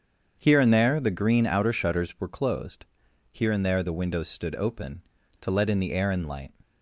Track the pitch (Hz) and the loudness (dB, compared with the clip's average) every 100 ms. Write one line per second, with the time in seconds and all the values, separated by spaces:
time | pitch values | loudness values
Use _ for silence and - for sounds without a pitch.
0 | _ _ _ _ 147 147 123 110 117 151 | _ _ _ _ 4 6 6 6 4 2
1 | 120 87 104 117 113 95 107 117 87 85 | -2 0 2 2 2 2 0 0 0 0
2 | 87 - 90 - 135 80 - - - _ | -2 -6 -10 -4 -4 -2 -8 -14 -20 _
3 | _ _ _ - 110 104 95 95 87 82 | _ _ _ -4 -2 0 0 0 -2 -2
4 | 90 87 78 - 85 - 110 - 73 69 | -2 -2 -4 -6 -6 -4 -4 -4 -10 -12
5 | _ _ _ _ - 95 104 101 92 90 | _ _ _ _ -2 0 0 0 0 0
6 | 98 92 78 69 67 _ _ _ | 0 -2 -4 -8 -12 _ _ _